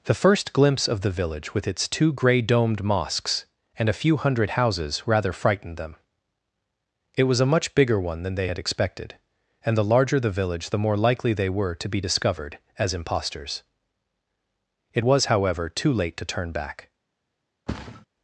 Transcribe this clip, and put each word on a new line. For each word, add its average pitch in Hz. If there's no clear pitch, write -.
The 120
first -
glimpse 139
of 107
the 104
village 85
with 104
its -
two 156
grey 127
domed 113
mosques -
and 117
a 107
few 156
hundred 117
houses 92
rather 107
frightened 92
them: 80
it 131
was 127
a 131
much 170
bigger 120
one 85
than 95
they 95
had 92
expected, -
and 113
the 104
larger 131
the 101
village 87
the 104
more 107
likely 117
they 98
were 92
to -
be 98
discovered 87
as 95
impostors. 82
It 113
was, 131
however, 92
too -
late 90
to -
turn 87
back. 76